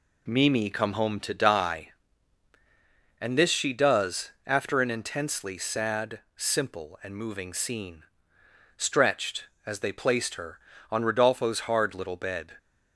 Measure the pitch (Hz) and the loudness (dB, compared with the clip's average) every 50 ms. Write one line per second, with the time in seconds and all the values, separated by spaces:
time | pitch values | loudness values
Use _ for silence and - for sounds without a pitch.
0 | _ _ _ _ _ - 113 127 139 147 139 117 107 101 - - 110 101 95 113 | _ _ _ _ _ -2 2 4 4 4 4 2 0 -2 0 0 0 0 2 0
1 | 110 110 107 98 - - 101 90 110 107 104 101 90 87 82 80 80 - _ _ | 0 0 -2 -4 -6 -6 -2 2 4 4 4 4 2 0 -4 -6 -10 -16 _ _
2 | _ _ _ _ _ _ _ _ _ _ _ _ _ _ _ _ _ _ _ _ | _ _ _ _ _ _ _ _ _ _ _ _ _ _ _ _ _ _ _ _
3 | _ _ _ _ - 117 127 139 165 170 - - - 143 123 107 143 143 127 107 | _ _ _ _ -6 -2 2 2 4 4 2 0 -2 -4 0 4 4 6 6 4
4 | 98 92 87 - - - _ _ _ - 135 139 - - 147 135 127 123 117 113 | 2 0 -4 -6 -8 -10 _ _ _ 0 0 0 0 2 0 2 2 0 -2 -4
5 | 107 - - 143 147 147 - - - 98 95 90 - - - 113 110 110 107 107 | -6 -6 -4 -4 -4 -2 -4 -4 -6 -8 -8 -6 -6 -6 -2 -2 -2 0 -2 -2
6 | 110 110 110 - _ _ _ - - - - 160 139 127 - 85 78 76 90 - | -4 -6 -10 -16 _ _ _ -6 -4 0 0 0 -2 -2 -8 -12 -12 -12 -16 -16
7 | - 98 98 101 113 113 104 98 92 92 90 - - - 123 110 101 90 82 80 | -14 -12 -8 -8 -8 -6 -6 -8 -10 -8 -6 -6 -6 -4 -4 -8 -8 -10 -14 -18
8 | - _ _ _ _ _ _ _ _ _ _ _ _ _ _ - - - - 151 | -20 _ _ _ _ _ _ _ _ _ _ _ _ _ _ -6 -6 0 4 6
9 | 131 107 95 - - - - - - _ _ _ _ 113 107 98 - 104 - - | 6 6 4 0 -6 -8 -8 -10 -12 _ _ _ _ -8 -6 -4 -4 -4 -4 0
10 | - 135 123 123 - - - - 85 82 - _ _ - - - - _ 110 113 | 0 2 2 2 0 -4 -6 -8 -12 -12 -14 _ _ -20 -20 -20 -10 _ -4 0
11 | 117 113 110 127 123 127 127 - 127 113 110 - - - 113 113 107 98 90 92 | 0 2 4 6 6 6 6 4 -2 -2 -2 -2 -2 0 2 2 2 0 -2 -6
12 | 92 92 90 87 - 95 92 85 80 78 - - _ _ _ _ _ _ _ | -8 -8 -6 -6 -4 -4 -4 -4 -6 -10 -20 -20 _ _ _ _ _ _ _